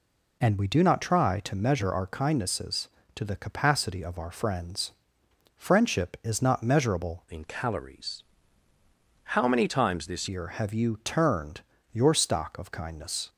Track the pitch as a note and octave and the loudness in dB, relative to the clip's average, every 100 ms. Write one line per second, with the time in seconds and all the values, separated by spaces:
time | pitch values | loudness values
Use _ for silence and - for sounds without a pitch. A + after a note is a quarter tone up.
0 | _ _ _ _ A2+ G2+ G2 C#3+ F3+ C#3 | _ _ _ _ 2 4 2 4 4 4
1 | - F3+ A#2 F#2+ - G2 A#2 C#3+ F#2+ F2+ | 2 2 4 0 -4 -2 0 2 0 -2
2 | F#2+ - C#3 D3+ F2+ - - - - _ | -4 -2 0 0 -2 -4 -4 -6 -8 _
3 | _ - G#2 F#2+ - - C#3+ C#3 - F#2 | _ -8 -6 -6 -8 0 2 2 -2 -6
4 | E2 F2 E2 - A2+ F2+ F2 G2 - _ | -8 -8 -10 -2 -2 -2 -6 -6 -8 _
5 | _ _ _ _ _ _ - F#3+ A#3 - | _ _ _ _ _ _ 4 4 4 0
6 | F2 - A2+ A2 C3 B2 A2+ D3+ B2 F2 | -2 -6 -4 0 2 2 2 2 2 0
7 | F2 E2+ _ D#2+ D#2 - A#2+ F#2+ C2+ - | -4 -8 _ -12 -10 -6 -4 -4 -8 -12
8 | - - _ _ _ _ _ _ _ _ | -12 -12 _ _ _ _ _ _ _ _
9 | _ _ - G#3 B3 B3 G3+ C3+ A2 F2+ | _ _ -2 2 4 4 2 2 2 0
10 | E2 F2+ - F#2 E2+ - G#2+ A2 A#2 A2 | -6 -8 -6 -6 -8 -4 -2 0 0 0
11 | - - D#3+ F2+ D2 - _ _ _ A2 | -2 2 2 2 -4 -14 _ _ _ 2
12 | C#3 D#3 - E2+ D#2 - F2 - D#2+ D#2+ | 4 4 2 0 -2 -10 -10 -8 -8 -10
13 | - - - | -8 -8 -8